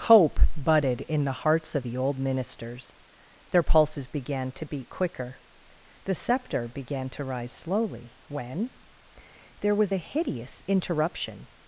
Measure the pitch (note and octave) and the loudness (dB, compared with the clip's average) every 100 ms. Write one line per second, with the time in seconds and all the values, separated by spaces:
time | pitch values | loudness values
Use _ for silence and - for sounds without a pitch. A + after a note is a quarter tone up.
0 | - A3+ D#3 - - D#3 C#3+ D#3 C#3 A#2+ | 8 6 8 8 8 8 4 2 2 -4
1 | - D3+ C#3 B2+ D#3 D#3+ - C#3+ B2 B2 | -2 -2 -2 -2 0 0 0 -4 -4 -2
2 | C3 C3+ C3+ C3 B2 - A#2 B2 - - | -2 -2 -2 -2 -4 -8 -12 -12 -16 -20
3 | - - - - - F3+ E3 D#3+ D3+ - | -20 -20 -20 -20 0 2 6 6 6 -2
4 | C3 D3+ C3 C3+ C3 - D3 C#3+ A#2+ - | -6 -8 -4 -4 -4 -6 -8 -8 -10 -4
5 | F3+ - B2 - - - - - - - | -4 -4 -10 -12 -20 -20 -20 -20 -20 -14
6 | - F3+ - B3+ - B2+ A#2 C#3+ C3 C3+ | -6 -4 0 -2 -2 -6 -4 -10 -6 -6
7 | C3 - C3 B2+ A#2+ - E3 G3+ A3 A#2+ | -6 -8 -6 -6 -8 -10 -4 -2 -2 -6
8 | A#2+ - - C#3+ A#2+ C#3+ B3 - - - | -14 -20 -12 -10 -6 -6 -6 -8 -20 -20
9 | - - - - - - G#3 G3+ G3+ F#3+ | -20 -20 -20 -20 -20 -4 0 2 0 -2
10 | - D4 E4 B2+ A#2+ - - G3 - D#3 | -4 -4 -2 -6 -8 -10 0 -2 0 -2
11 | D#3 - - G2+ B2 - | -2 -4 -10 -12 -18 -20